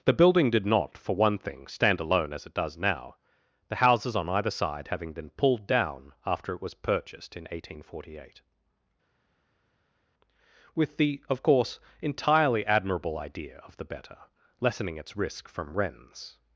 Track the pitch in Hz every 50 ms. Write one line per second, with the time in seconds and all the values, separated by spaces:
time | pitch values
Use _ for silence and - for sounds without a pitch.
0 | _ - 123 113 170 180 175 180 151 120 110 110 95 101 113 101 71 - - -
1 | _ - 98 87 107 107 104 101 - - 69 67 67 - - - 123 107 95 82
2 | 80 80 90 90 80 71 73 - - 85 _ 92 85 78 73 82 92 101 87 65
3 | 62 64 - _ _ _ _ _ _ _ _ _ _ _ - - 131 127 123 113
4 | - 127 107 101 85 85 92 101 104 110 - - 98 78 73 73 - - 90 90
5 | 85 82 78 80 78 76 _ - 139 135 127 110 101 - 127 123 110 78 69 67
6 | 69 71 _ _ _ 95 90 - - - 90 87 95 92 - _ - - 104 87
7 | - - - 90 - - - 87 82 - 85 82 - - 80 76 76 - - 78
8 | - 82 78 78 67 64 _ - _ _ _ _ _ _ _ _ _ _ _ _
9 | _ _ _ _ _ _ _ _ _ _ _ _ _ _ _ _ _ _ _ _
10 | _ _ _ _ _ _ _ _ _ _ _ _ _ _ _ 165 160 - - -
11 | 151 147 143 139 _ - 135 127 - - 143 127 113 - - - _ - _ _
12 | - 151 135 - - 151 151 156 156 139 120 110 101 107 107 107 95 98 92 85
13 | - 85 78 78 76 73 _ - 78 67 65 - - - - - 82 - 82 67
14 | - - - - - _ _ _ _ _ _ _ 120 123 - - 110 90 80 78
15 | - - - 101 98 73 - - - - _ - 82 73 78 98 101 87 - 60
16 | - _ _ - - - - _ _ _ _